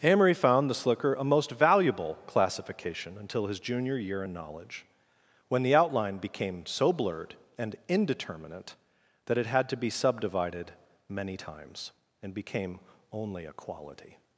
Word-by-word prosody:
Amory 185 +2 +7
found 135 -3 +5
the 125 - -1
slicker 130 +4 +1
a 135 - -4
most 145 +1 +3
valuable 180 +4 +4
classification 85 +4 -2
until 100 0 -4
his 100 -1 -5
junior 125 +5 -3
year 95 -4 -5
in 95 -1 -8
knowledge, 80 -1 -12 0.6
when 125 0 +1
the 130 +3 +5
outline 110 - +3
became 95 -3 -6
so - - +2
blurred - - -5 0.2
and 110 -3 -6
indeterminate 130 - -3 0.5
that 120 - 0
it 120 - -1
had 130 +1 +2
to 135 - -2
be 120 -1 -2
subdivided 100 -8 -2 0.4
many 100 -1 -7
times, 75 -5 -12 0.3
and 95 -1 -11
became 95 -2 -6 0.3
only 105 -5 -8
a - - -14
quality. - - -15
110 Hz, 145 wpm, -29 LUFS, 95-130 Hz, 0.6 s, Amory